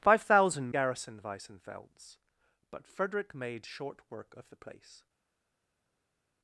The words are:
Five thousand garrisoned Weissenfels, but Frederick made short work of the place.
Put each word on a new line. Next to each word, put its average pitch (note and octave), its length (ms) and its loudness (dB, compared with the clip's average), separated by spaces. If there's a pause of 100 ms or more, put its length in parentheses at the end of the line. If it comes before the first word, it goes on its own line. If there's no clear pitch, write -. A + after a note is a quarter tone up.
Five G#3+ 220 8
thousand E3 480 4
garrisoned B2 500 -2
Weissenfels, G2+ 960 -12 (540)
but - 160 -14
Frederick G3 480 -4
made A#2+ 280 -8
short - 360 -12 (100)
work G#2+ 260 -14
of - 140 -20
the - 60 -20
place. - 480 -20 (1400)